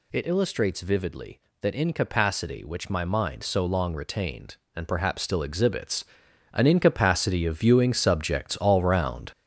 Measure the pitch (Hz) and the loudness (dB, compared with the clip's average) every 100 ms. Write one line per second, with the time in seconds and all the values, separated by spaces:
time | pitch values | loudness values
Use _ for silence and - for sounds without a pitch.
0 | _ 123 160 185 190 - 101 - 90 98 | _ -6 -2 -2 -2 0 0 -2 -2 -2
1 | 90 65 52 - _ _ 104 110 165 - | -2 -8 -14 -16 _ _ -4 -2 -2 -2
2 | 131 117 101 - 80 58 55 85 - 92 | 0 2 0 0 -8 -8 -8 -10 -4 -2
3 | 87 107 92 - - 101 90 92 90 78 | 0 0 -2 -6 -4 -2 0 0 -2 -4
4 | - - 90 64 - - _ - 85 90 | -6 -4 -4 -6 -14 -20 _ -10 -4 -2
5 | 92 - - 92 73 82 117 69 - - | -2 -4 -4 -4 -4 0 0 0 -8 -10
6 | - _ _ _ _ - 127 175 170 - | -10 _ _ _ _ 2 4 6 4 4
7 | 98 92 - 90 82 80 113 123 127 120 | 2 2 0 0 -2 2 4 6 4 2
8 | - 82 - 71 - - 101 98 90 92 | 2 2 0 -4 -4 0 4 4 4 2
9 | 69 60 - - | 0 -4 -14 -16